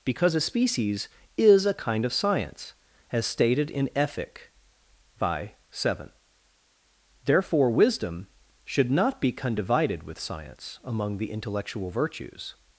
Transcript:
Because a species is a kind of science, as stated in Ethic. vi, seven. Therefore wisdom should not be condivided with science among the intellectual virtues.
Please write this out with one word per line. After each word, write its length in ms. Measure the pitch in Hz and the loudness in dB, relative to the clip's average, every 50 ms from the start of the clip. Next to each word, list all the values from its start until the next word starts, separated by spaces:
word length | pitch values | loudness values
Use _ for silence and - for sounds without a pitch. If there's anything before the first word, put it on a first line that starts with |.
| _ | _
Because 300 | - 120 - 175 180 160 | -4 0 2 2 2 2
a 80 | 160 | 2
species 680 | 147 - - 233 247 240 - - 110 104 104 101 - - _ - - _ _ | -2 0 0 0 0 2 2 0 0 0 -2 -4 -6 -10 _ -20 -20 _ _
is 280 | - 226 214 202 196 190 | 6 8 8 8 8 6
a 80 | 202 202 | 2 -2
kind 320 | - - - 110 110 113 | -2 -2 -2 0 0 0
of 80 | 123 - | -2 -2
science, 600 | - - 202 196 135 90 71 - - - - - _ _ _ _ _ _ _ | -2 0 0 0 0 -2 -4 -8 -16 -18 -18 -20 _ _ _ _ _ _ _
as 140 | - 117 110 | -4 -2 -2
stated 440 | - - - 123 117 123 139 151 151 | -2 0 2 2 2 4 2 0 -2
in 180 | - 143 139 - - | -2 -2 -2 0 0
Ethic. 560 | 139 147 143 - - - - _ - - - _ _ _ _ _ _ _ _ _ _ _ _ _ | 0 0 0 -2 -8 -10 -10 _ -20 -20 -20 _ _ _ _ _ _ _ _ _ _ _ _ _
vi, 380 | - 107 87 82 76 87 113 - _ _ _ | -4 -2 -2 -2 -4 -6 -10 -14 _ _ _
seven. 440 | - - - 117 92 87 78 - _ _ _ _ _ _ _ _ _ _ _ _ _ _ _ _ _ _ _ _ _ _ _ | -12 -4 -2 -2 -2 -2 -8 -18 _ _ _ _ _ _ _ _ _ _ _ _ _ _ _ _ _ _ _ _ _ _ _
Therefore 440 | 139 135 180 190 - 175 151 135 123 | 2 2 2 2 2 2 4 4 4
wisdom 580 | 113 131 202 254 226 - 110 87 82 85 101 _ _ _ _ _ _ _ _ | 6 4 4 4 4 -2 -4 -6 -6 -8 -10 _ _ _ _ _ _ _ _
should 260 | - - 143 131 120 | -4 0 0 2 2
not 300 | 135 160 202 269 262 - | 2 2 2 0 0 0
be 140 | - 127 123 | -2 -2 -2
condivided 680 | - - 127 113 104 98 104 120 143 165 120 95 80 78 | -2 -4 -2 -2 -2 0 0 2 2 2 0 -2 -4 -6
with 140 | 78 80 | -12 -12
science 600 | - - - 92 78 76 69 - - - - - - - | -10 -8 -8 -8 -10 -10 -14 -16 -16 -18 -18 -18 -14 -8
among 320 | - 117 110 107 104 104 | -6 -4 -2 -2 -2 -2
the 140 | 98 110 - | -4 -6 -6
intellectual 580 | 104 107 - 110 101 101 98 - - 107 95 90 | -6 -8 -6 -4 -4 -4 -6 -6 -8 -6 -6 -4
virtues. 680 | 87 113 147 160 - - - - - - - - - _ _ _ _ | -2 -4 -4 -4 -6 -12 -14 -14 -14 -14 -16 -16 -16 _ _ _ _